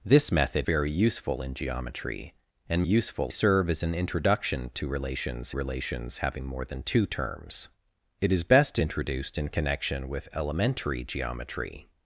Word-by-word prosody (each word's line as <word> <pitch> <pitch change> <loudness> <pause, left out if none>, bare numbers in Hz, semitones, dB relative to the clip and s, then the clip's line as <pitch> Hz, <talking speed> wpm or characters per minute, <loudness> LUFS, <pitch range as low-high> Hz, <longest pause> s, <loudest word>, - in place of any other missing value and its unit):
This 145 +2 +8
method 75 -5 +1
very 75 -3 0
useful 90 - +1
in 65 0 -7
geometry, 65 -2 -6 0.3
and 85 +1 +1
useful 110 +6 +2
serve 95 -4 +5
as 80 0 +1
an 85 0 -1
introduction 65 -7 0
to - - -2
relations 65 -3 -2
relations 65 -2 -4
having 65 - -4
more 65 -1 -7
than 65 0 -10
two - - +2
terms; - - -1 0.5
it 100 -1 +2
is 90 -3 +3
best 135 - +7
introduced 65 -4 -1
in 75 0 -3
connection 70 -3 -2
with 70 0 -7
elementary 75 - -1
geometry. 60 -1 -6
70 Hz, 145 wpm, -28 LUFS, 65-85 Hz, 0.5 s, This